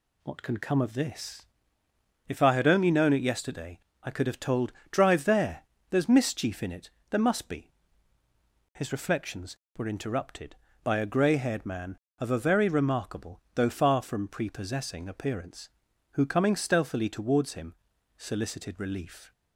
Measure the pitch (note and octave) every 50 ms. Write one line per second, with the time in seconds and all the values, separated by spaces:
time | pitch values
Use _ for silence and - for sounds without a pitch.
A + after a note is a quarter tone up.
0 | _ _ _ _ _ C#3+ C#3 - - - A#2+ G#2+ - - C#3+ C#3 B2+ A2 G#2+ B2
1 | D#3 A2+ - - - - - - _ _ _ _ _ _ _ _ _ _ _ _
2 | _ _ _ _ _ - B2 - C#3+ C3+ B2+ B2+ B2 D3 F3 G3 F#3 F3+ D#3+ D3+
3 | D#3 D3+ C#3+ C3+ B2 B2 A#2+ - - - - E2+ E2 E2+ F2+ _ _ _ _ _
4 | - B2+ - - C3 B2 A#2 _ - - B2+ B2 B2 A#2 _ - _ _ - -
5 | G3 F#3+ F3+ D#3 C#3 G#3 G#3+ G#3+ F3 G2 E2 - _ _ _ _ _ _ - F#3
6 | E3 - B3 C4+ A#3+ - - - - A#2 G2 - A2+ F#2 F2 F#2 - - _ _
7 | _ _ - G#3 A3 B3 A3 - - _ E2+ D2 - _ _ _ _ _ _ _
8 | _ _ _ _ _ _ _ _ _ _ _ _ _ _ _ - C#3+ - C3+ C3
9 | - - F3 C#3+ - - - F#2+ F2 - - _ _ _ _ - A#2 A2 G#2 G2
10 | - A2+ A2 C3+ - - _ - D#2 C#2+ - _ _ _ _ _ _ A#2 G#2+ G#2+
11 | A2 G#2 G#2+ C3 C#3 D3 D#3 C#3+ B2+ B2 A2 G#2+ - G2+ F#2 F2+ F2+ F#2 F#2+ _
12 | _ _ _ _ B2+ A2+ B2+ A#2 A#2 D#3 F#3 G#3 G#3+ G3 D#3 D3 C#3 C3+ C3+ B2
13 | G#2 - - E2+ - E2 F2 - _ _ _ - A#2+ A#2+ - - D3+ C#3+ C3+ B2+
14 | - - - G#2 G2+ G2+ - - A#2 G2 - - G2+ F#2+ B2 C3+ - - - E2
15 | E2+ F#2+ - - - C#3 B2+ - - F2 - - - - _ _ _ _ _ _
16 | _ _ _ - C#3 C#3 - F3 F#3+ G#3 G3+ - - - F3+ E3+ D#3 - - B2
17 | A2 G#2 - - G#2 A#2 C#3 D3 C#3+ - - - D#2+ E2 - _ _ _ _ _
18 | _ _ _ _ - - A#2 G#2 A2 - - - - G#2+ F2+ - G2+ F#2+ G2 F#2+
19 | E2+ - - - - - _ _ _ _ _